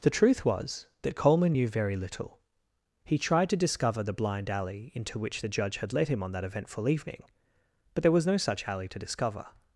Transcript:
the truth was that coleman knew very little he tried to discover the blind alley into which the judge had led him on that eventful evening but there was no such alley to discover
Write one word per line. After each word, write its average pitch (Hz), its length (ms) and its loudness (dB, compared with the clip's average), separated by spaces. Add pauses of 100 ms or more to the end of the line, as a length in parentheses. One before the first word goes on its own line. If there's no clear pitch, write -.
the - 80 4
truth 247 340 4
was - 440 -2 (160)
that - 120 -2
coleman 165 380 6
knew 127 160 2
very 104 280 0
little - 440 -8 (640)
he 151 140 0
tried 175 320 2
to 208 60 2
discover 127 460 0
the 104 120 -2
blind 101 360 -2
alley 98 440 -6
into 113 240 -6
which 107 240 -4
the 113 80 -4
judge 101 300 -2
had 107 160 -6
led 151 160 0
him 113 140 -2
on 92 100 -4
that 92 120 -4
eventful 104 440 -4
evening - 340 -4 (720)
but 165 80 0
there - 80 6
was 170 160 4
no 196 100 2
such - 320 -2
alley 95 200 -6
to - 100 -12
discover 104 480 -4 (300)